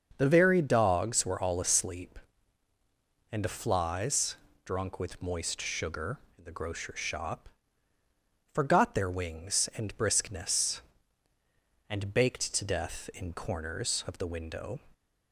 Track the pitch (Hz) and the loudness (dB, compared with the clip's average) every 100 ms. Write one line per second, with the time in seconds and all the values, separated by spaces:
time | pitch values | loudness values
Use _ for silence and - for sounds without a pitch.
0 | _ - 139 170 185 185 147 117 104 87 | _ 0 6 8 8 6 6 6 6 4
1 | 110 120 92 95 92 90 87 - 92 90 | 2 0 0 0 0 0 2 2 0 -10
2 | - - - _ _ _ _ _ _ _ | -12 -16 -20 _ _ _ _ _ _ _
3 | _ _ _ 107 98 - 120 92 82 87 | _ _ _ -4 -4 -4 0 2 2 -2
4 | 120 - - - - _ - 92 95 - | 0 0 0 -4 -18 _ -6 -4 -4 -6
5 | 90 - 92 87 - - - - 85 76 | -8 -6 -6 -4 -4 -6 -6 -4 -6 -6
6 | 82 151 - - 85 - 82 82 - - | -8 -8 -14 -20 -16 -8 -6 -6 -10 -8
7 | - 76 82 120 - _ _ _ _ _ | -6 -4 -6 -8 -12 _ _ _ _ _
8 | _ _ _ _ _ - 139 175 233 110 | _ _ _ _ _ -2 4 6 6 2
9 | 92 92 87 80 78 - - - 104 - | -2 -2 -4 -6 -2 0 0 -2 -6 -2
10 | 104 - - 107 - - - - - _ | 2 2 0 -10 -2 0 0 -4 -12 _
11 | _ _ _ _ _ _ _ _ _ 104 | _ _ _ _ _ _ _ _ _ -6
12 | 98 113 123 - - - 101 87 82 - | 0 2 2 0 -4 -2 -2 -2 -2 -8
13 | - - 87 85 - 85 80 90 117 - | -12 -10 -10 -8 -6 -4 -4 -4 -2 -2
14 | - - 90 85 80 - - 131 - _ | -4 -6 -6 -4 -6 -8 -8 -10 -12 _
15 | _ _ _ | _ _ _